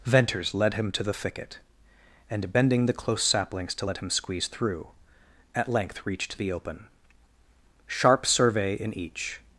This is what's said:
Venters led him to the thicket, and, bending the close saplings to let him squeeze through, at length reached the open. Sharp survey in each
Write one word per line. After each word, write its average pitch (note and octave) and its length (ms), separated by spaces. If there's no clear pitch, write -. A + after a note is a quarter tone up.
Venters A#2 520
led G#2 180
him G#2+ 180
to - 120
the G2+ 100
thicket, - 480
and, G2+ 240
bending B2 340
the A#2+ 80
close - 300
saplings F#2 500
to - 120
let G2 160
him F#2+ 120
squeeze - 380
through, F#2 400
at B2 160
length G#2 340
reached - 320
the G2 140
open. E2 360
Sharp - 400
survey G#2 480
in G#2+ 180
each - 480